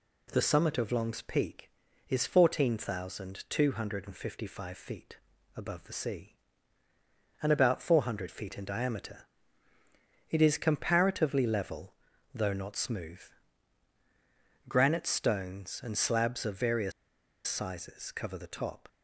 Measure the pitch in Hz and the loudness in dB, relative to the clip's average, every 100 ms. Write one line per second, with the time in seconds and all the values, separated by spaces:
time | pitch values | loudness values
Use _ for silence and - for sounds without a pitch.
0 | _ _ - 131 - 151 165 - 110 120 | _ _ -2 0 4 2 2 0 0 0
1 | 113 113 - 156 90 - - _ _ _ | -2 -6 -2 0 0 -6 -20 _ _ _
2 | _ 131 - 180 170 - 131 113 - 92 | _ -2 4 8 8 6 2 2 -2 -4
3 | 92 - 95 95 - - 147 117 107 104 | -6 -8 -10 -10 -6 2 2 2 -4 -4
4 | 101 - 110 - 101 - 90 87 - 98 | -6 -8 -8 -6 -10 -8 -10 -10 -10 -10
5 | _ - _ _ _ - 107 87 - - | _ -20 _ _ _ -10 -8 -8 -10 -8
6 | 120 92 92 _ _ _ _ _ _ _ | -6 -6 -12 _ _ _ _ _ _ _
7 | _ _ _ _ 151 143 127 127 - 165 | _ _ _ _ 2 6 4 2 4 4
8 | 123 107 92 - 101 - 98 101 127 107 | 4 -4 -6 -8 -8 -6 -6 -2 -2 -4
9 | - - - _ _ _ _ _ _ _ | -8 -16 -20 _ _ _ _ _ _ _
10 | _ _ _ 160 156 147 - 151 - 170 | _ _ _ 4 4 4 0 0 2 4
11 | 190 190 147 139 120 107 95 76 95 _ | 4 2 2 2 2 0 -2 -8 -10 _
12 | _ _ _ 113 104 98 98 - - 107 | _ _ _ -2 0 0 -4 -6 -4 -4
13 | 80 90 - _ _ _ _ _ _ _ | -6 -12 -20 _ _ _ _ _ _ _
14 | _ _ _ _ _ _ 131 127 139 165 | _ _ _ _ _ _ -2 2 2 2
15 | - - 127 101 92 98 98 - 123 107 | -2 0 0 0 -4 -10 -10 -10 -6 -2
16 | - 113 117 123 110 95 120 117 98 - | 0 2 2 0 -6 -2 0 0 -2 -6
17 | _ _ _ _ - - 98 90 - - | _ _ _ _ -6 -4 -6 -6 -12 -14
18 | - - 104 92 85 - 110 - - _ | -12 -8 -8 -8 -10 -6 -6 -6 -20 _